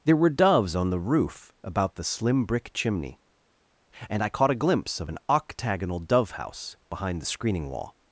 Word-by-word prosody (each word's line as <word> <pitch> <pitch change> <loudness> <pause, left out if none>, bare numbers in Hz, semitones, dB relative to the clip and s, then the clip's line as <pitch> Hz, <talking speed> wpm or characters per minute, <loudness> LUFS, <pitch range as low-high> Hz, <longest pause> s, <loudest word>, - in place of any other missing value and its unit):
There 160 +1 +7
were 170 +2 +5
doves 150 - +5
on 90 0 +1
the 90 -1 -1
roof 130 - -1
about - - -1
the - - -10
slim 125 +2 +1
brick 120 +1 -3
chimney, 90 - -3 0.9
and 105 -1 -1
I 105 - 0
caught 135 +6 +3
a 140 - +3
glimpse 115 - +1
of - - -7
an - - -8
octagonal 90 -2 -1
dove 100 +3 +2
house - - -9
behind 90 -3 -5
the - - -9
screening 90 -11 -2
wall. 65 -2 -9
105 Hz, 185 wpm, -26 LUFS, 90-130 Hz, 0.9 s, There